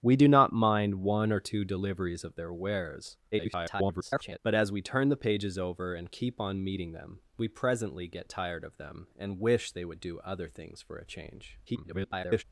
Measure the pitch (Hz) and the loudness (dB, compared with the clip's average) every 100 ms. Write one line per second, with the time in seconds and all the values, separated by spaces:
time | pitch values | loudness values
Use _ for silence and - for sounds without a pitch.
0 | 120 131 143 139 131 113 110 107 104 95 | 6 10 10 10 8 6 4 6 2 2
1 | 95 104 107 104 - 107 98 95 98 95 | 0 2 2 0 0 -4 -2 -2 -2 -2
2 | 90 85 85 - 82 87 98 101 82 - | -4 -4 -10 -10 -10 -4 -2 -2 -4 -10
3 | - - _ 107 - 90 85 101 98 90 | -14 -18 _ -2 0 -4 -4 0 0 0
4 | - - - - - 110 101 101 - 131 | -4 -4 -4 -4 2 2 2 0 -2 2
5 | 139 139 110 104 101 92 90 87 90 87 | 2 2 2 0 -2 -2 -4 -4 -6 -6
6 | 87 - 123 - 98 98 95 95 85 82 | -8 -6 -6 -4 -4 -2 -4 -4 -6 -10
7 | 87 90 _ - 113 - 123 123 107 85 | -16 -18 _ -6 -6 -2 -2 0 -4 -8
8 | 87 87 - - 90 85 78 - 73 76 | -10 -12 -10 -8 -6 -6 -12 -14 -16 -16
9 | 87 - 101 92 113 120 - 90 87 78 | -18 -10 -8 -2 2 2 0 -10 -10 -8
10 | 92 82 90 95 87 - 80 - - - | -10 -10 -8 -8 -8 -12 -16 -18 -16 -16
11 | - - - - - - - 117 82 87 | -14 -14 -14 -16 -20 -20 -8 -8 -6 -8
12 | 98 95 90 - - | -6 -6 -2 -2 0